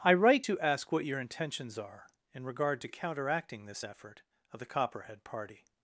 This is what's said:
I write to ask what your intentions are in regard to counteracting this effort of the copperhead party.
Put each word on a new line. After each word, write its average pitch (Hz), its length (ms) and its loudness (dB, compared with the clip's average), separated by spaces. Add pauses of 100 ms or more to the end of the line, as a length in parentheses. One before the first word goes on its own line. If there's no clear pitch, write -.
I 180 120 10
write 226 300 6
to 196 180 2
ask 147 320 2
what 160 120 2
your 139 140 -2
intentions 127 580 -6
are 101 300 -10 (260)
in 127 120 -10
regard 135 380 0
to - 40 -8
counteracting 143 760 -4
this 104 180 -10
effort 104 400 -14 (320)
of 113 80 -14
the 120 60 -10
copperhead 110 580 -4
party. 104 420 -10 (180)